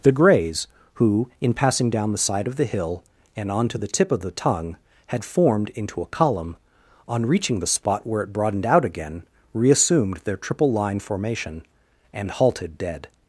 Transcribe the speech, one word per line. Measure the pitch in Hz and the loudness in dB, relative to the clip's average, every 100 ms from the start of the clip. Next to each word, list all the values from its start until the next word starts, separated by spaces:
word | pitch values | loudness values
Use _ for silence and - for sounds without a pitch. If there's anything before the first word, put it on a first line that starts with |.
The | 139 | 6
Greys, | 135 180 139 82 80 - _ _ | 6 6 6 2 -6 -10 _ _
who, | - 113 104 127 _ | 0 2 2 -2 _
in | 123 | -2
passing | 113 135 - 120 | 2 0 2 0
down | 110 107 | 0 -2
the | 104 | -2
side | - 98 113 | -2 -2 -4
of | 135 | -4
the | 127 | -4
hill | 107 82 87 _ _ _ - | -2 -4 -6 _ _ _ -8
and | 98 | -4
on | 101 117 | 0 -2
to | 113 | -2
the | 104 | -6
tip | - 190 | 0 0
of | 117 | 0
the | 92 | -4
tongue, | - 151 90 82 82 _ _ - | -2 0 0 -4 -10 _ _ -8
had | 120 - | -8 -2
formed | - 165 107 107 | 2 4 4 -2
into | - 104 - | -6 -8 -8
a | 85 | -8
column, | - 156 95 82 82 _ _ _ _ - | 2 2 2 -6 -10 _ _ _ _ -6
on | 117 117 | -4 0
reaching | 190 - 110 | 0 0 -2
the | 87 | -2
spot | - - 104 117 | -2 -2 -2 -2
where | 107 | -4
it | 98 | -4
broadened | 104 107 101 110 | -2 -2 -2 2
out | 170 120 | 2 2
again, | 82 78 85 - _ _ | -6 -10 -12 -16 _ _
reassumed | 113 123 143 - 170 98 90 | 2 4 4 4 4 2 -2
their | - 95 | -6 -6
triple | - - 147 | -6 0 0
line | 110 104 101 | 2 0 -2
formation, | - 98 107 117 - 80 - _ _ _ _ | -4 -4 -4 -6 -8 -12 -16 _ _ _ _
and | 104 101 | -8 -8
halted | - 127 - 87 80 | 2 2 2 -12 -8
dead. | 87 76 - _ | -8 -8 -14 _